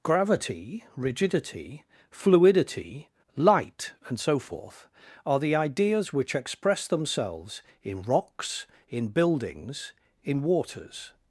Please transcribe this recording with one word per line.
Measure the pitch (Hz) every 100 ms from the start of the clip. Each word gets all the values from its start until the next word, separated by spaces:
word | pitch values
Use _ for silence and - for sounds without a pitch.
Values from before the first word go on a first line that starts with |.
Gravity, | - 170 202 196 - 85 101 220 -
rigidity, | - 131 120 190 160 - 85 78 147 _ _ _
fluidity, | - 196 180 180 190 - - 85 135 - _ _ -
light, | 180 190 - - - - -
and | 120
so | - 147
forth, | - 82 - - - _ - - -
are | 135
the | 151
Ideas | 151 151 131 202 214 196
which | 139 -
express | 139 - - 196 196 -
themselves | 165 151 - 104 82 107 - _ _
in | - 98
rocks, | 98 147 - - - - - _ _
in | 120 113
buildings, | 131 175 156 101 73 101 143 - _ _ _
in | - 139
waters. | 147 175 - 104 78 - - _ _